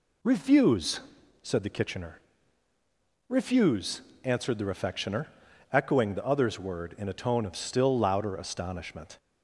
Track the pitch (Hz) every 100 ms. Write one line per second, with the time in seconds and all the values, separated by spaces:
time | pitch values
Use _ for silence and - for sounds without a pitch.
0 | _ _ 220 240 - 285 220 104 78 -
1 | - - _ _ - 123 101 - 107 -
2 | 85 - _ _ _ _ _ _ _ _
3 | _ _ _ 254 - 254 190 104 - -
4 | - - 131 123 - 107 98 92 95 -
5 | - 104 160 _ _ - _ 139 - 139
6 | 107 95 107 143 120 - 92 87 85 -
7 | 101 95 123 120 107 - - 127 131 127
8 | 101 98 104 95 - - 90 92 - -
9 | 80 - _ _